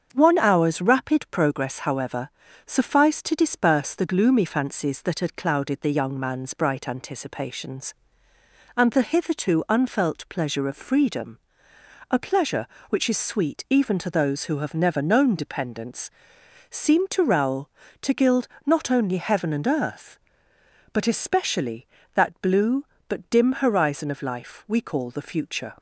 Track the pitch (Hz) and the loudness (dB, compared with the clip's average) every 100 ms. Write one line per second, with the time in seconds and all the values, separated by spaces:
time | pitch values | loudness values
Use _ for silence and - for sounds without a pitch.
0 | _ 254 320 339 208 180 165 - 180 262 | _ 4 6 6 4 4 4 2 4 4
1 | - 311 - - 151 - 135 - - 135 | 4 -2 0 0 0 2 -6 -4 -4 -2
2 | 127 123 170 _ _ - - - - 285 | -2 -4 -8 _ _ -20 -4 -2 2 4
3 | 302 302 - 320 320 - 175 151 - - | 4 2 -4 0 0 2 2 2 0 -6
4 | 185 185 226 262 175 151 139 - 143 135 | -2 2 4 4 2 -2 -4 -4 -4 -2
5 | - 156 175 - 175 147 139 139 151 147 | -4 -2 -4 -4 -2 -2 -2 -2 0 0
6 | 135 135 131 131 131 - 151 135 - 127 | -2 -4 -6 -6 -8 -2 -2 -2 -6 -8
7 | - 131 - - 135 - 131 131 - - | -10 -14 -12 -10 -10 -10 -12 -12 -14 -18
8 | _ _ _ _ _ _ _ - 240 269 | _ _ _ _ _ _ _ 0 2 2
9 | 240 339 - 320 - 160 - 226 254 - | 2 0 0 -4 0 0 2 0 0 0
10 | 170 - - - 151 143 139 - - 269 | -2 -2 -10 -4 -4 -2 -4 -6 -2 2
11 | 269 123 113 113 _ _ _ - - - | 2 -2 -10 -14 _ _ _ -20 -20 -20
12 | - - - 392 320 123 110 - - 196 | -4 -4 0 0 2 -2 -4 -14 -6 -2
13 | - 214 - - 151 - - 277 269 190 | -2 -4 -4 -2 -2 -4 0 2 2 -2
14 | 180 165 143 143 - 147 147 160 175 156 | 0 0 0 -2 -4 -4 -4 0 0 0
15 | 147 233 277 180 147 - 127 113 117 - | 2 2 4 0 -4 -6 -8 -8 -12 -12
16 | - _ _ _ _ - _ - - 320 | -16 _ _ _ _ -20 _ -4 2 2
17 | 381 - 320 160 135 135 147 _ - _ | 2 0 2 2 2 -2 -8 _ -20 _
18 | - 262 262 254 - - - 311 - 254 | -4 2 2 2 -2 -8 0 0 2 0
19 | 202 180 - 202 165 147 156 302 131 - | 2 -2 0 0 0 -2 0 0 -2 -6
20 | - - _ _ _ _ _ _ _ 214 | -20 -20 _ _ _ _ _ _ _ -2
21 | 233 - - 370 - - 127 113 _ _ | -2 -2 0 -2 0 -4 -4 -8 _ _
22 | _ - 180 - 185 190 220 262 - _ | _ 0 0 0 2 2 2 0 -4 _
23 | _ 185 - 233 247 254 262 202 151 143 | _ -10 2 4 4 2 0 2 0 0
24 | 147 139 139 123 - - - 226 - 143 | -6 -6 -6 -8 -12 -20 -4 -4 -2 -4
25 | 123 143 - 165 - - 117 - | -4 -8 -6 -6 -6 -8 -10 -12